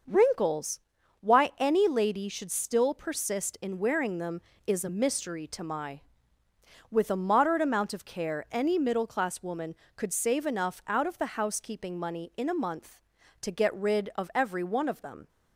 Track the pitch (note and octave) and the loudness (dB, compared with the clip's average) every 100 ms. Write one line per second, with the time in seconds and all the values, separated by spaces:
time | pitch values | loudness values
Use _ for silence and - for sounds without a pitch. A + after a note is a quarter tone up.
0 | - B3 B4+ B4 F#3 D3+ - - _ _ | 2 6 6 6 2 0 -6 -10 _ _
1 | _ _ G3 B3 C#4+ - C4+ E4+ G4+ B3 | _ _ 6 6 6 0 2 4 4 4
2 | G#3+ G3 G3+ - F#3 - - A#3 C4 C#4+ | 2 0 -6 -8 -6 -6 0 2 2 0
3 | - D4 - - - - F#3+ F#3 G#3+ D#4+ | -6 -6 -4 -4 -4 -8 -8 -2 0 0
4 | A#3+ F3 E3+ E3+ _ _ - F#3 F3+ F#3 | 0 -2 -4 -6 _ _ -2 -2 -2 0
5 | C4+ - - E3 D3+ - E3 D#3 D3 C#3+ | 0 0 -6 -8 -10 -10 -6 -6 -6 -10
6 | _ _ _ _ _ _ _ - _ A3 | _ _ _ _ _ _ _ -20 _ 0
7 | G#3 F#3+ F#3 A3 D4+ E4 D4+ A3 G#3 G3+ | 2 0 4 4 6 4 2 0 -2 -6
8 | - - D#3+ D3+ - A3+ C#4+ F4+ B3+ A#3 | -10 -6 -4 -4 -4 -2 0 2 2 0
9 | A3+ - F#3 - F3+ E3+ D#3+ E3 _ - | 0 -2 -2 -4 -8 -6 -8 -10 _ -8
10 | G3+ - A#3 C4+ D4+ G#3+ F#3 - - A3 | -4 -2 0 0 0 0 -2 -4 -2 0
11 | D4+ - - - G#3+ - - G#3 F#3 F3+ | 0 -2 -6 -2 -2 -4 -8 -10 -8 -6
12 | E3+ E3+ E3+ - C4+ F4+ F#3+ D#3+ - - | -4 -6 -8 -4 -2 0 -2 -4 -12 -20
13 | _ _ _ _ G#3+ F3+ G#3+ G3 G#3 G#3 | _ _ _ _ -10 0 0 2 0 0
14 | G3+ - F3+ - A3+ F3+ F3+ A3+ D4 - | 0 -6 -2 0 0 -2 -2 0 -2 -4
15 | C#3+ F2+ D2+ _ _ | -10 -14 -20 _ _